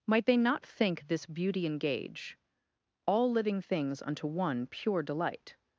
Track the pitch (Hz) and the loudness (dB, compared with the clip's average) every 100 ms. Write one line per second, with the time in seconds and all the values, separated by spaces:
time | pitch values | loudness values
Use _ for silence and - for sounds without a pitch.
0 | - 220 233 247 233 294 - - 208 165 | 4 4 6 6 4 2 -4 0 0 0
1 | 147 165 - 156 185 190 170 151 147 120 | -2 -2 -2 -2 -2 0 -2 -2 -2 -2
2 | - - - - _ _ _ _ _ _ | -6 -12 -14 -16 _ _ _ _ _ _
3 | - 208 247 233 214 196 - 175 139 135 | 0 2 2 2 0 -2 -2 -2 0 -4
4 | - 147 151 165 180 123 127 - 220 185 | -6 -4 -4 -2 0 -2 -4 -4 -2 -2
5 | 151 151 165 - - - _ | -2 -2 -4 -6 -18 -20 _